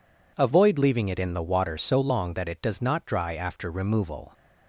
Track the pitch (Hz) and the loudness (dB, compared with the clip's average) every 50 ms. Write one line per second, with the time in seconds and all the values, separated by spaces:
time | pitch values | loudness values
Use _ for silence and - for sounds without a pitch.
0 | _ _ _ _ _ _ _ - 143 120 131 175 202 208 180 147 139 139 120 120 | _ _ _ _ _ _ _ 0 0 4 6 6 6 6 4 4 2 2 2 2
1 | 107 95 92 92 92 90 87 87 82 85 92 92 95 87 78 76 - - 135 135 | 0 0 0 -2 -2 -2 -2 -4 -2 0 2 0 2 0 -4 -6 -2 0 2 2
2 | 135 135 127 107 90 87 85 92 90 - 85 _ - 117 101 - 120 123 147 165 | 2 2 0 0 -2 -2 -4 -4 -4 -6 -6 _ -4 -4 -4 -2 -2 -2 -2 -4
3 | _ - 120 92 85 85 85 78 90 90 - - - 87 82 95 95 101 110 110 | _ -4 -4 -2 -2 -4 -6 -4 -6 -6 -6 -6 -8 -6 -4 -4 -2 0 0 0
4 | 98 78 76 62 - - - _ _ _ _ _ _ | 0 -2 -8 -12 -12 -16 -20 _ _ _ _ _ _